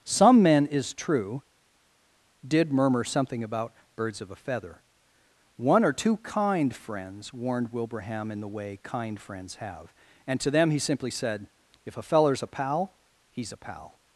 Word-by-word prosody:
Some 235 +3 +9
men, 155 -5 +7
is 145 -3 -3
true, 135 - -3 1.0
did 155 0 +2
murmur 135 -3 +3
something 130 -4 -2
about 115 +1 -6 0.2
"birds 110 -1 -5
of 100 -3 -12
a - - -14
feather"; - - -8 0.7
one 140 - +5
or - - +4
two 220 -2 0
kind 200 - 0
friends 100 -1 -12
warned 125 -1 -4
Wilbraham 110 -2 -7
in 105 - -8
the 105 - -9
way 100 -1 -10
kind 115 -5 -7
friends 95 -3 -13
have, - - -13 0.4
and 130 -1 -1
to 140 - -1
them 160 +2 +4
he 150 - +1
simply 130 -4 -2
said: 105 -3 -5 0.4
"If - - -14
a - - -8
feller's 150 -5 +4
a - - -6
pal 150 +8 -3 0.4
he's 120 -5 -9
a - - -13
pal." - - -16
125 Hz, 165 wpm, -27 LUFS, 110-145 Hz, 1.0 s, Some